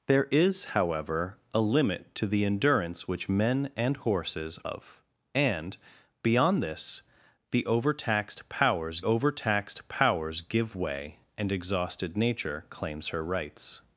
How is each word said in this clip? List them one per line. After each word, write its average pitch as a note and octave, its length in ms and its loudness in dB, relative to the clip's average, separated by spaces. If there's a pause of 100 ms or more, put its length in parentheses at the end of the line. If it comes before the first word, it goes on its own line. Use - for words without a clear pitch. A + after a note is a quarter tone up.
"There C3+ 240 6
is, F3 420 2
however, E2 640 0 (160)
a A2+ 80 4
limit A2 540 2
to A2 120 0
the G#2 160 2
endurance G2+ 640 0
which F2+ 220 -4
men A#2+ 460 2
and B2+ 220 0
horses E2 640 -2
of, - 400 -10 (320)
and, G2 440 -2 (440)
beyond C3 400 4
this, - 420 -4 (480)
the B2 140 0
overtaxed A#2 840 -2
powers E2+ 540 0
overtaxed A2+ 840 0
powers E2 500 0
give A2 360 -2
way, D2+ 440 -4 (180)
and G#2 140 0
exhausted F2+ 640 -2
nature G#2 540 0
claims D2+ 400 -6
her D#2+ 160 -4
rights. E2+ 560 -6 (160)